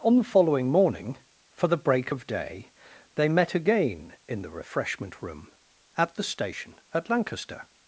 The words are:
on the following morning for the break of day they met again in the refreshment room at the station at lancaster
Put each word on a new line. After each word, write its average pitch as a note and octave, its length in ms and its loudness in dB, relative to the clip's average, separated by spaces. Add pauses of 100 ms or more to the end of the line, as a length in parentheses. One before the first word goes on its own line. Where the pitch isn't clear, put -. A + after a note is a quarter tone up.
on A#3 140 6
the B3 60 4
following D3 480 4
morning C3 480 2 (320)
for - 160 0
the E3 100 2
break C3 340 0
of C3+ 160 -6
day F2+ 460 -8 (440)
they D3+ 120 2
met E3 260 2
again D3+ 640 0 (140)
in G#2 140 -6
the E2+ 60 -12
refreshment F2 720 -8
room D#2 300 -14 (460)
at E3+ 180 -2
the G3+ 80 -8
station - 560 -8 (140)
at E3 160 -4
lancaster - 580 -4 (200)